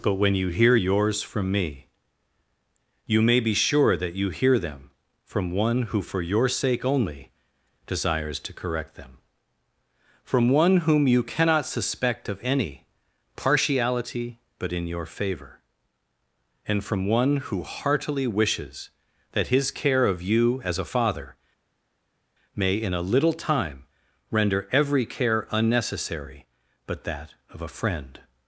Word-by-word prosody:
But 100 -3 +1
when 100 0 +3
you 95 -1 0
hear 115 +8 +5
yours 105 0 +2
from 95 -3 -3
me, 80 -8 -2 1.2
you 110 0 +3
may 120 +2 +5
be 115 -3 0
sure 145 +7 +4
that 90 -1 -4
you 95 +1 -1
hear 130 +9 +3
them 75 -8 -8 0.3
from 90 - -3
one 115 +6 +1
who 110 -3 -2
for 95 +1 -5
your 105 +9 +1
sake 125 -1 0
only 110 - -1 0.5
desires 75 -2 -2
to - - -9
correct 80 -3 -6
them; - - -18 1.1
from 120 -1 +2
one 165 +5 +4
whom 150 -2 +5
you 125 -2 +5
cannot 155 +4 +2
suspect 125 -3 -2
of 100 -1 -5
any, 125 - -2 0.5
partiality 120 -2 0 0.2
but 90 - -5
in 85 -1 -3
your 85 -1 -5
favor; 95 +2 -6 1.1
and 105 -1 -1
from 95 -3 -2
one 120 +7 +3 0.2
who 95 -4 -3
heartily 145 -1 -2
wishes 110 -2 -1 0.4
that - - 0
his 135 +1 +2
care 130 -4 +2
of 90 -3 0
you, 120 +6 +2
as 90 -3 -3
a 95 - -5
father, - - -2 1.2
may, 95 0 +1
in 105 -5 -2
a 90 +1 -3
little 145 +8 +4
time, 120 - -2 0.5
render 100 -2 +1
every 140 -2 +3
care 110 -3 -1
unnecessary 110 - -1 0.4
but - - -6
that - - -8 0.2
of - - -16
a - - -7
friend. 65 -3 -5
110 Hz, 140 wpm, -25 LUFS, 95-125 Hz, 1.2 s, hear